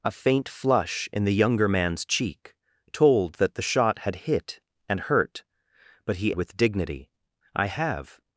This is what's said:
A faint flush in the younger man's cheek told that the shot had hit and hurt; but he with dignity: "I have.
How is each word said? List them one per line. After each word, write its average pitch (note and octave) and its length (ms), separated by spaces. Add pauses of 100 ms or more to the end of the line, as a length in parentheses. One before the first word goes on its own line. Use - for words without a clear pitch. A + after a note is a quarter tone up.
A A2+ 80
faint C3+ 380
flush - 640
in G#2 120
the G2+ 80
younger G#2+ 340
man's F2 380
cheek - 500 (360)
told A#2+ 440
that - 180
the - 80
shot A2+ 380
had F#2+ 280
hit - 360 (260)
and F#2+ 140
hurt; - 420 (640)
but G2 100
he G2+ 200
with F2 200
dignity: F#2 540 (460)
"I G2+ 100
have. G2 540 (160)